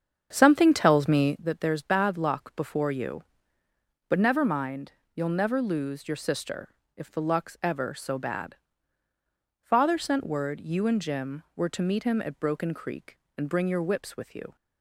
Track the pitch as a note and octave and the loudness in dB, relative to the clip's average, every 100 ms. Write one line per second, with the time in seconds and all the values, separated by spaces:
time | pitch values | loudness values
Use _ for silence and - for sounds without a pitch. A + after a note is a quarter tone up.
0 | _ _ _ - C#4 D4 E4 D4 E3+ D3+ | _ _ _ 6 8 8 6 6 6 6
1 | C#3+ D3 C#3 - E3 D#3+ D#3+ D#3 - F#3+ | 4 4 2 0 -6 -4 -2 -4 -2 0
2 | G3+ F3 D#3 C3+ - - D3 D3+ D3 C3+ | 0 0 -2 -2 -6 -10 -6 -2 -2 -4
3 | E2 C#2 - _ _ _ _ _ _ _ | -6 -8 -14 _ _ _ _ _ _ _
4 | _ F3+ A3 C4 C4 D3 C3 C3+ C#3 _ | _ 2 4 4 2 0 -4 -8 -12 _
5 | _ - E3 F3 G#3+ C4 A#3 D#3+ C#3 C#3 | _ -4 -2 0 0 0 0 -2 -2 -6
6 | - D3+ - C#3 - - - _ _ - | -8 -4 -2 -2 -4 -10 -12 _ _ -16
7 | D#3+ - D#3 E3 - - F3 C#3+ B2+ - | -8 -4 0 0 -2 -4 -4 -2 -4 -6
8 | - C3+ C3 G2+ E2+ - _ _ _ _ | -6 -4 -4 -6 -10 -16 _ _ _ _
9 | _ _ _ _ _ _ _ A#3 D4 E4+ | _ _ _ _ _ _ _ 2 4 0
10 | - C#4 - D3 C#3+ D3 D#3+ F3 A3 A3+ | -2 -4 -2 -4 -4 -6 -4 -2 0 -2
11 | D#3+ C#3 C3+ C#3+ _ - E3+ - F3+ G#3 | -2 -4 -6 -10 _ -6 -6 -2 -2 0
12 | B3 A3+ - - D3+ D3+ E3+ D#3+ - - | -2 -2 -4 -4 -4 -2 -6 -6 -10 -12
13 | - _ _ - C#3+ F3 F3+ F3+ E3 D#3+ | -14 _ _ -8 -4 -2 0 -2 -2 -4
14 | - - - - - _ _ _ | -6 -14 -12 -14 -14 _ _ _